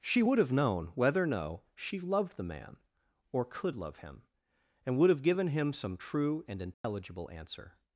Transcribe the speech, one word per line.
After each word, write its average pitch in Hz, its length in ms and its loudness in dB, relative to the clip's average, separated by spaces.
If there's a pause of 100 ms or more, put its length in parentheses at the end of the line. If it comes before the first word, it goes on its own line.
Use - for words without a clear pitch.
She - 200 4
would 240 180 6
have 131 140 4
known 98 420 2
whether 147 300 4
or 151 80 0
no 82 300 -4 (120)
she - 240 -8
loved 185 380 -2
the 95 80 -6
man, 78 320 -10 (560)
or 123 120 0
could 156 320 -6
love 80 220 -8
him, 71 300 -16 (580)
and 127 140 0
would 175 100 8
have 151 140 4
given 180 240 2
him 147 260 0
some 92 240 -4
true 151 500 -2
and 98 140 -8
intelligible 90 680 -8
answer. 82 460 -14 (180)